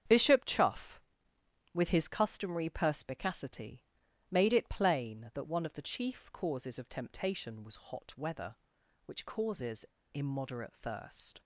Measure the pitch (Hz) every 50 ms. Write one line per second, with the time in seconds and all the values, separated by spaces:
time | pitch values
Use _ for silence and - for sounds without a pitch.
0 | _ - 226 240 - - 285 254 - - - - 180 107 - - - - - -
1 | _ _ _ _ _ _ _ _ _ _ _ _ _ _ _ 170 175 - - 165
2 | 156 - - - 214 - - - - 180 175 170 165 160 _ - 175 156 147 -
3 | - - 131 - - 190 - - - 127 - - 110 110 123 - _ _ _ _
4 | _ _ _ _ _ _ 185 180 190 220 233 233 - _ - - 202 185 165 135
5 | 120 113 110 110 117 120 _ 143 139 151 160 170 165 156 - - - - - -
6 | 240 254 247 - - - - - - 170 143 127 - 131 120 - 123 _ - -
7 | 120 - - - - 190 196 - - 120 110 110 107 107 - - - - - -
8 | - - - - 147 160 165 - 90 92 104 _ _ _ _ _ _ _ _ _
9 | _ - - - - - - - 220 220 208 - 127 117 113 - - _ _ _
10 | _ _ - 143 139 139 135 135 135 - 131 120 110 - _ _ - 120 110 101
11 | - - - - - - - - _